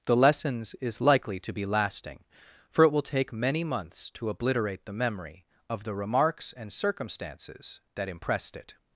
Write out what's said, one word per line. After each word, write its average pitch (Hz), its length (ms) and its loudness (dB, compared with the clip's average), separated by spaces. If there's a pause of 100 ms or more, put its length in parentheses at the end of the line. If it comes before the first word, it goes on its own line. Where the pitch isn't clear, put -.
The 120 100 4
lessons 127 640 4
is 123 180 -2
likely 123 420 4
to - 120 -8
be 98 120 -4
lasting, 101 580 -2 (460)
for - 140 6
it 156 80 8
will 147 100 2
take 135 300 -2
many 131 320 -2
months 120 480 -4
to - 180 -4
obliterate 110 560 -2
the 101 80 -10
memory 95 520 -6 (240)
of 107 140 -4
the 107 100 -4
remarks 117 600 0
and 110 200 -8
circumstances - 1080 -4 (140)
that 98 140 -4
impressed 92 480 -2
it. - 180 -16 (200)